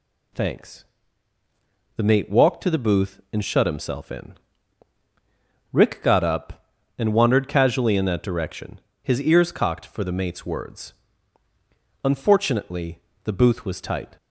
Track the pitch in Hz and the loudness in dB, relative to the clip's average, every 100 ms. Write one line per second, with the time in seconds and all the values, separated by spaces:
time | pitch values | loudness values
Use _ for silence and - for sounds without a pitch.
0 | _ _ _ - 98 60 - - _ _ | _ _ _ -4 -4 -4 -14 -20 _ _
1 | _ _ _ _ _ _ _ _ _ - | _ _ _ _ _ _ _ _ _ -2
2 | 104 107 - 107 156 - 185 156 113 98 | 2 2 2 4 4 2 -4 -2 2 2
3 | 98 - _ 107 101 139 98 76 - 71 | 0 -6 _ -6 -2 0 0 -2 -8 -10
4 | - 65 - - _ _ _ _ _ _ | -10 -12 -12 -20 _ _ _ _ _ _
5 | _ _ _ _ _ _ _ 131 220 - | _ _ _ _ _ _ _ 2 2 2
6 | 135 98 85 82 - - _ _ _ - | 2 2 2 -2 -6 -20 _ _ _ -4
7 | 110 107 117 131 131 147 131 123 117 101 | 0 4 4 2 2 0 0 0 0 2
8 | 95 87 - 87 78 - - - _ _ | 0 -2 -4 -4 -6 -8 -16 -18 _ _
9 | - 127 151 170 175 - 92 82 - - | -4 -2 4 2 2 -2 -4 -4 -10 -6
10 | 90 90 92 - - 76 - - - _ | -4 -2 -4 -6 -8 -8 -8 -16 -20 _
11 | _ _ _ _ _ _ _ _ _ _ | _ _ _ _ _ _ _ _ _ _
12 | 135 139 - 196 - 117 - 87 85 80 | -4 0 4 2 4 -4 -4 -8 -6 -10
13 | _ _ - 95 123 120 98 87 - 78 | _ _ -8 2 2 2 -6 -8 -6 -6
14 | 52 - _ | -6 -20 _